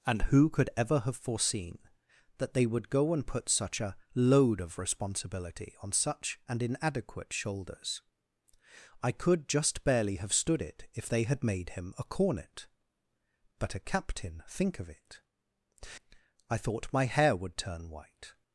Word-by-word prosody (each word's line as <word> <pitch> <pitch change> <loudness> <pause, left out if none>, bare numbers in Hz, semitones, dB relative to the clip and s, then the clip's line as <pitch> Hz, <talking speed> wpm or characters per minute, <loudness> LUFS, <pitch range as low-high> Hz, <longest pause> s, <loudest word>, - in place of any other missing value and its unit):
And 115 -6 +1
who 145 +3 +7
could 145 -4 +2
ever 120 +6 +2
have 135 -2 -3
foreseen 110 -7 -1 0.6
that - - -4
they 125 - +5
would 120 +1 -2
go 145 +4 +3
and 145 -6 -2
put - - -6
such - - +3
a 100 -2 -5 0.2
load 125 -3 +6
of 90 0 -8
responsibility 95 -2 -4
on 100 - -9
such 150 +8 +1
and 120 -1 -3
inadequate 130 0 -4
shoulders? 100 -2 -5 1.0
I 120 - +2
could 175 0 +1
just 145 +1 +2
barely 115 -8 +2
have 100 +1 -7
stood 165 -1 +4
it - - -10
if 115 - -8
they 115 -1 +2
had 135 +2 -1
made 95 -6 -2
him 95 0 -10
a - - -5
cornet; 190 -3 -2 0.9
but - - -5
a - - -7
captain, 80 -5 -5
think 185 - -2
of 85 -5 -10
it! 75 - -20 1.3
I 115 - +1
thought 110 0 -5
my 135 -1 +3
hair 150 +2 +5
would 95 -2 -8
turn 85 0 -7
white. 75 -2 -17
120 Hz, 160 wpm, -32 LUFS, 95-140 Hz, 1.3 s, who